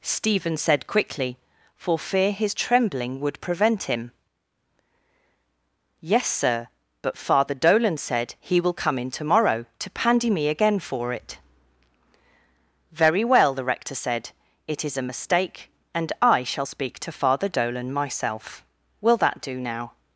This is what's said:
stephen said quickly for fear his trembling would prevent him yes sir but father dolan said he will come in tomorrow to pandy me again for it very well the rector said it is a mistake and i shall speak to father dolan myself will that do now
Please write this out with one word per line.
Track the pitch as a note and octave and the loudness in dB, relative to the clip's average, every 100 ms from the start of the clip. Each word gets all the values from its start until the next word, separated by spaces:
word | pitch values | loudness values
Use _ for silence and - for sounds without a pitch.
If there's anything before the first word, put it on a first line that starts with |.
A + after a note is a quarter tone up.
stephen | - - A3 G3+ E3 D#3 | -6 -2 0 0 0 -2
said | - D3 - | 0 0 2
quickly | G#3+ - - B2+ B2 _ _ _ | -2 -2 -4 -6 -6 _ _ _
for | _ - E3 | _ -2 -2
fear | - F#3+ F#3+ | 0 2 2
his | G3 G#3 | 0 -2
trembling | - - B3 A3+ C3+ A#2+ C3+ | -2 2 2 2 0 -4 -2
would | C#3+ - | -4 -4
prevent | - F3 A3 G#3+ | -6 0 2 0
him | - A#2 A#2+ _ _ _ _ _ _ _ _ _ _ _ _ _ _ _ _ _ _ _ | -2 -4 -6 _ _ _ _ _ _ _ _ _ _ _ _ _ _ _ _ _ _ _
yes | D#3+ A3 - | 0 0 0
sir | - C3 A#2 A#2+ _ _ _ | 0 0 0 -4 _ _ _
but | - - | -6 -6
father | - C#3+ C#3 | 2 2 4
dolan | C3+ E3 G#3+ A3+ D#3 | 2 4 4 2 -2
said | - A#2+ A#2+ - | -2 -2 -4 -10
he | - F3+ | 0 2
will | E3+ | 2
come | F3 D#3+ C3 | 0 -2 -2
in | B2+ | -4
tomorrow | - D3+ F#3+ G3+ A#2 A#2 _ | -6 2 4 4 0 -6 _
to | - | -12
pandy | - A#3 A#3+ A#3 | -2 2 2 2
me | F#3 D3 | 0 0
again | D#3 G#3+ G3+ | 2 2 2
for | - B2+ A#2+ | -2 -4 -4
it | B2 - - _ _ _ _ _ _ _ _ _ _ _ _ _ _ _ | -6 -8 -20 _ _ _ _ _ _ _ _ _ _ _ _ _ _ _
very | D#3 D#3+ F3 | 4 4 4
well | A#3 B3 D3+ | 4 6 6
the | C3+ | 2
rector | B2+ - - | -2 -4 -6
said | C3+ B2+ A#2+ - _ _ _ - | -6 -2 -4 -4 _ _ _ -8
it | D#3 | -6
is | D3+ C#3 | -4 -4
a | B2+ | -6
mistake | B2 - F3+ F#3+ - - _ _ | -8 0 0 0 -8 -20 _ _
and | E3+ E3 - | -6 -4 2
i | B3+ D3 | 4 4
shall | B2+ - | 0 -6
speak | C#3 - C3 - | -6 -6 -8 -6
to | - | -12
father | - C3+ C3+ G3 | -2 0 2 0
dolan | C3+ A#2+ B2 B2+ | 0 -2 -4 -4
myself | C#3+ C#3+ - A#2+ A2 - - _ _ _ _ | -4 -4 -4 -4 -6 -12 -20 _ _ _ _
will | A3 A#3 | 2 4
that | D3+ - | 2 0
do | C#3 B2+ | -8 -6
now | B2 A#2 A#2+ _ _ | -4 -6 -8 _ _